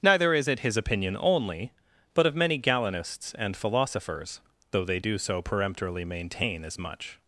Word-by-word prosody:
Neither 185 -5 +7
is 150 -3 +3
it 135 -3 +2
his 115 -4 0
opinion 100 -4 0
only, 120 - +1 0.4
but 165 - +6
of 160 -2 +3
many 165 -2 +3
Galenists 115 -9 0
and 100 -4 -3
philosophers, 125 +7 -2 0.3
though 95 -3 +1
they 90 0 0
do 105 +3 -1
so 90 -1 -2
peremptorily 95 -2 -3
maintain 85 -2 -3
as 80 - -9
much. - - -9
105 Hz, 165 wpm, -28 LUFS, 90-140 Hz, 0.4 s, Neither